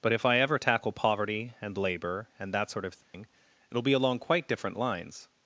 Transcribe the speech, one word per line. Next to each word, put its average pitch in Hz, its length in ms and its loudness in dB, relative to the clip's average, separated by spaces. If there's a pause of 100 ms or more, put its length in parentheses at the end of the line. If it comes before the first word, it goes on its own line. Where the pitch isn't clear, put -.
But 113 120 2
if 113 120 0
I 123 140 6
ever 139 180 4
tackle 117 340 2
poverty 107 680 0
and 101 160 -6
labor 92 500 -2 (120)
and 98 140 -6
that 104 180 -2
sort 95 140 -6
of 92 80 -8
thing - 340 -20 (420)
it'll 120 140 -2
be 139 100 4
along 127 260 2
quite 165 300 0
different 98 280 -2
lines." 92 520 -4 (160)